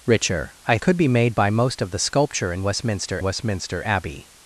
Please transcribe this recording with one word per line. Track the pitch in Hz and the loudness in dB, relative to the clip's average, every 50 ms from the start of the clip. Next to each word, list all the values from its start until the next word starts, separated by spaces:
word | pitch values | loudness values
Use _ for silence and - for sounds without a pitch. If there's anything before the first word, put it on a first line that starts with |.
| - | 4
Richer, | - 113 104 - - 95 80 62 - - - - | 4 2 2 2 0 -2 -2 -4 -6 -12 -8 0
I | - 117 107 | 0 2 2
could | - 190 180 | 4 2 2
be | 175 170 | 4 2
made | 131 123 120 117 123 107 | 4 4 4 4 2 2
by | - 104 101 | 2 2 2
most | 107 113 123 131 - - | 2 2 2 0 0 -4
of | 110 95 | -6 -4
the | 98 | -4
sculpture | 95 - - - 139 147 147 - - 110 92 85 | -4 -4 0 2 2 0 2 0 -4 -2 -2 -2
in | 92 | -2
Westminster | 98 101 101 - - 117 104 92 - - 98 85 | -2 -2 -2 0 -2 -2 -2 -2 -4 -6 -4 -2
Westminster | 92 95 95 - - 110 101 90 - - 95 87 76 | -2 -2 -2 -2 -2 -2 -4 -4 -4 -6 -6 -6 -2
Abbey! | 110 104 95 - 82 73 69 - - - - - | 0 -2 -2 -2 -6 -12 -12 -16 -20 -20 -20 -20